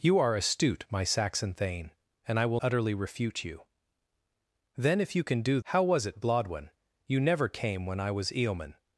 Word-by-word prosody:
You 180 +4 +7
are 115 - +4
astute, 100 -5 +1
my 95 -1 -2
Saxon 105 +1 0
thane, 90 -4 -5 0.4
and 115 0 +1
I 115 - +3
will 120 0 +1
utterly 120 -3 +1
refute 105 +3 -4
you.'' - - -10 1.1
Then, 150 +10 +3
if 195 - -2
you 175 - +2
can 130 -7 -1
do 130 +2 +2
how 185 +1 +4
was 180 - +3
it, 100 +1 -10
Blodwen, 115 -5 -1 0.3
you 135 0 +1
never 170 +5 +3
came 95 -6 -4
when 95 +1 -4
I 100 +1 -2
was 100 -2 -2
Eoman 95 - -2
115 Hz, 185 wpm, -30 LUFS, 100-130 Hz, 1.1 s, You